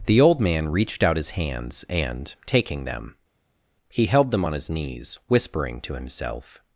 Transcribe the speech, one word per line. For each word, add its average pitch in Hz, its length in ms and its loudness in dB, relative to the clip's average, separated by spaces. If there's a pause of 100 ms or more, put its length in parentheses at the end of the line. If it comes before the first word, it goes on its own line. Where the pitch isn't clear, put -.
The 110 120 6
old 156 200 6
man 80 300 2
reached 92 340 0
out 82 140 4
his 78 140 -4
hands, 64 560 -4
and, 69 460 -4 (120)
taking 80 400 -2
them, 60 300 -10 (760)
he 117 160 2
held 135 240 4
them 101 140 0
on 82 100 -2
his 73 160 -4
knees, 76 500 -6 (100)
whispering 71 540 0
to - 120 -8
himself. 60 680 -8 (140)